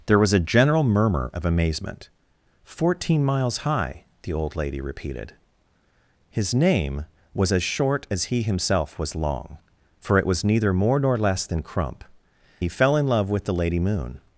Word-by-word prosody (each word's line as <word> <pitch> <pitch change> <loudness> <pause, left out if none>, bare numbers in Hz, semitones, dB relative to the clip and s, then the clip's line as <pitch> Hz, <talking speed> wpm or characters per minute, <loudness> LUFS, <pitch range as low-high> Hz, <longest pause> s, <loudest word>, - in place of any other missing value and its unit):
There 105 -2 +6
was 105 -1 +4
a 100 - +6
general 130 - +4
murmur 105 - +2
of 85 0 -7
amazement. 85 -2 -2 0.5
"Fourteen 165 -2 0
miles 135 -4 0
high!" - - -3 0.2
the - - -6
old 75 0 -4
lady 70 -4 -5
repeated. 70 -1 -9 1.0
"His 110 -3 -2
name 90 - +1 0.3
was 95 -1 +1
as 90 -2 +2
short 140 +7 0
as 100 -6 0
he 125 -1 -1
himself 95 -5 -1
was - - -4
long, 75 -4 -5 0.4
for 100 - +1
it 95 - +3
was 90 -2 0
neither 105 -1 +2
more 110 +9 +2
nor 135 -3 +2
less 100 -4 0
than 80 -3 -4
Crump; - - -6 0.6
he 90 - -1
fell 135 - +3
in 145 -2 +2
love 105 -6 +1
with 100 -2 -2
the 100 - -2
Lady 85 -1 -1
Moon. 85 - -3
100 Hz, 170 wpm, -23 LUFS, 85-125 Hz, 1.0 s, There